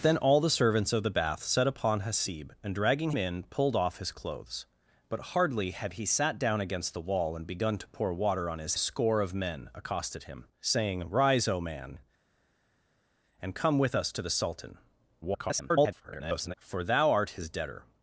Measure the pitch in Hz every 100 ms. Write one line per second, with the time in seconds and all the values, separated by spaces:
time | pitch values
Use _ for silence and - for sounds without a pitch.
0 | 160 165 135 147 160 - 117 110 104 117
1 | 104 90 80 76 - - 131 - 113 107
2 | 101 104 - 80 67 - 104 95 107 143
3 | 160 147 92 87 - - 139 110 90 -
4 | 95 - 87 67 - - - _ _ _
5 | _ 190 131 180 175 117 92 - 104 90
6 | 104 - 151 113 120 107 95 92 85 90
7 | 82 95 80 82 82 90 110 104 - -
8 | 104 87 104 92 85 80 78 - - -
9 | 113 107 98 95 92 76 57 - - 92
10 | - - - 65 - _ - 120 104 92
11 | 82 104 139 131 110 90 85 73 67 69
12 | _ _ _ _ _ _ _ _ _ _
13 | _ _ _ _ 95 - 165 139 135 110
14 | - - 87 - 87 82 - 50 _ _
15 | _ _ 82 98 92 - 67 151 135 92
16 | - 73 78 82 85 90 - 95 87 123
17 | 156 107 101 - 82 85 73 52 - _